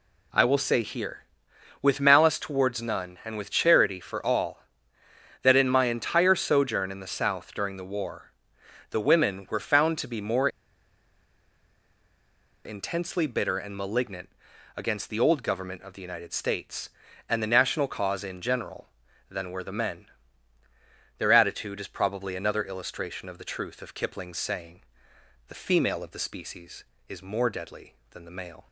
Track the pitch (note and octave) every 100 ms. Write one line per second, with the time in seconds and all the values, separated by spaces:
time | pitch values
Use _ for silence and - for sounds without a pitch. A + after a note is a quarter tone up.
0 | _ _ _ - A#2+ C#3 - B2+ G#2+ A#2+
1 | G#2 - _ _ _ _ - - C#3 C3+
2 | C#3 C#3+ D#3+ - - C#3 C3 B2 A#2 G2+
3 | F2+ F2+ A2+ A2 G2+ - E3 D#3+ G#2 F#2
4 | - A2+ B2 A#2+ F2 F2 _ _ _ _
5 | _ - - - C3 C3 C3 C3 B2+ A#2
6 | - E3+ F#3 F#3 - D3 C3+ G#2+ F#2+ G2
7 | F#2+ - A2 F#2 - - G2+ F#2+ F#2 G2+
8 | F#2 E2+ - _ _ _ - - - A2
9 | A2 E3+ A#2 F#2+ G2 G#2+ - D3 D#3+ D#3+
10 | B2+ A2+ G#2 A#2+ C3+ _ _ _ _ _
11 | _ _ _ _ _ _ _ _ _ _
12 | _ _ _ _ _ _ - G#2 - E3+
13 | F3 - D3+ A2+ G2 F#2 G2+ G2+ G2 A2
14 | B2+ F#2 F#2+ _ - - - - G#2 G#2
15 | - A2 C3+ D#3 A2+ F#2 F#2 F#2 F#2+ F#2+
16 | F2+ F2 E2+ - C3 G2 - - - _
17 | - - - A#2 A2 A#2+ B2+ - C#3 -
18 | G2 G2 G2 F#2 A2+ B2+ F2+ E2 - _
19 | _ _ _ F#2+ F#2+ F#2 F#2 G2+ A2 F2
20 | G2+ _ _ _ _ _ _ _ _ _
21 | _ _ G#2+ A#2 G2+ - G#2 G2+ G2 -
22 | G2 F#2+ F#2+ F#2 G#2 G#2 G2 F#2 F2+ -
23 | F2+ - F#2+ F2 - - F#2+ - F#2 -
24 | A2+ - F2+ F2 - G2 E2+ E2+ - _
25 | _ - - _ _ - - F3 A2+ F2
26 | F2 - - F#2+ E2+ F2+ E2+ - - _
27 | _ F#2+ F#2+ A2 A#2+ G2 E2 D#2+ D#2 _
28 | _ - E2+ F#2 F2+ E2 _